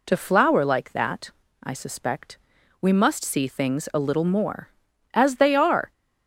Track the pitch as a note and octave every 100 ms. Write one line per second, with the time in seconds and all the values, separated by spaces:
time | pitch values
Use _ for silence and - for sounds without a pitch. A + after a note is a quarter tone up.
0 | - F#3 - F#3+ C#4+ B3 C#3+ C3 - -
1 | A#2+ D#3+ - _ _ _ - C3+ - -
2 | B2 C3+ - - _ _ _ _ F#3 F#3+
3 | A#3+ - - D3+ C3 - C3+ C3+ - D3+
4 | C#3+ D3 E3+ G3+ F3+ - - _ _ _
5 | _ G#3+ C#4 B3+ C#4 C#4 E4 B3+ - _
6 | _ _